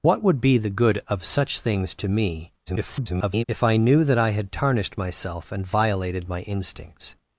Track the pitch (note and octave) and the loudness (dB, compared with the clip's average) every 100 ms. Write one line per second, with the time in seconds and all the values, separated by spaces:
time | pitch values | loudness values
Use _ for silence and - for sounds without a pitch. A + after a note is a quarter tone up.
0 | D#3 G#3+ G#3+ C#3+ C3+ B2 G#2+ G2 A#2 G#2 | 2 2 2 2 4 2 0 2 2 2
1 | - G2 - - C#3 - A#2 G2 F#2 - | -2 -4 0 0 0 -2 -2 -2 -2 -4
2 | G2 G#2 G2+ D#2+ D#2+ _ - F#2+ - - | -2 0 -2 -4 -12 _ -6 -6 -2 -4
3 | A#2+ F#2 G2 G2+ A#2 A2 A#2 A2 A#2 D3 | -2 -2 0 -2 -2 0 2 4 6 4
4 | D3 A#2+ A2+ G#2 G#2 - C#3+ A#2+ G2 - | 4 2 2 0 -4 -2 0 0 -2 -4
5 | F2+ - F2+ E2+ - G2+ F#2 G#2+ A2 G2 | -4 -4 -6 -8 -8 -8 -2 2 2 0
6 | F#2 F2+ F2 F2+ F#2+ G2+ F#2+ - F2 _ | -2 -4 -4 -6 -4 -2 -2 -4 -12 _
7 | - - _ | -10 -10 _